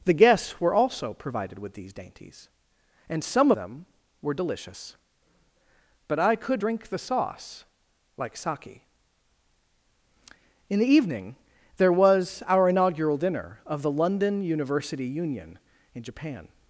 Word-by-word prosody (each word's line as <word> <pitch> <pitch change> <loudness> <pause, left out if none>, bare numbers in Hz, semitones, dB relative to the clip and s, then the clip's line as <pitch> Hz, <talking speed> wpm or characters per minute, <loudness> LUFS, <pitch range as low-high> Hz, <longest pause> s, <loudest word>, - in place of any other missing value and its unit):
The 180 - +5
guests 225 +5 +6
were 170 0 +1
also 245 +5 +1
provided 100 -9 -8
with 100 -1 -12
these 95 -2 -16
dainties, 95 -2 -19 0.6
and 160 -1 -5
some 270 +1 +4
them 150 - -9 0.4
were 145 - -3
delicious, 180 +3 -8 1.1
but 150 0 -2
I 225 +6 +4
could 230 +1 -4
drink 225 +1 -4
the 185 - -5
sauce 255 +7 -5 0.5
like - - -8
sake. - - -8 1.9
In 200 0 -1
the 225 - +3
evening 140 - +3 0.4
there 185 -2 +5
was 190 0 +4
our 185 0 +5
inaugural 170 -5 +2
dinner 175 +2 -5
of 150 -1 -6
the 150 - 0
London 200 +6 0
University 145 -4 -3
Union 125 - -7 0.4
in 120 - -12
Japan. 145 +2 -12
170 Hz, 130 wpm, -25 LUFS, 140-195 Hz, 1.9 s, guests